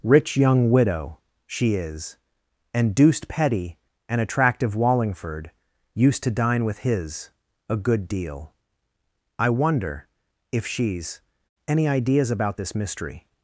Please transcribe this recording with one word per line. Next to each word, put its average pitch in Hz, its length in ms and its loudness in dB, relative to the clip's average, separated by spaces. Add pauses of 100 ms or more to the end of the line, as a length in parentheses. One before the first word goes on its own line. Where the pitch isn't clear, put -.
Rich 143 320 4
young 131 360 4
widow, 95 480 2 (260)
she 110 300 -2
is, 80 420 -8 (560)
and 117 220 0
deuced 147 340 4
petty 107 500 -2 (300)
and 117 140 -2
attractive 123 520 2
Wallingford 104 800 -2 (440)
used 127 300 2
to 127 60 0
dine 117 340 0
with 107 140 -4
his 87 520 -4 (380)
a 113 80 -2
good 104 300 0
deal. 80 460 -6 (840)
I 117 100 0
wonder 120 580 -2 (460)
if 117 140 -2
she's 92 540 -6 (460)
any 156 220 0
ideas 135 420 2
about 104 280 -2
this 95 180 -8
mystery? 85 520 -6 (160)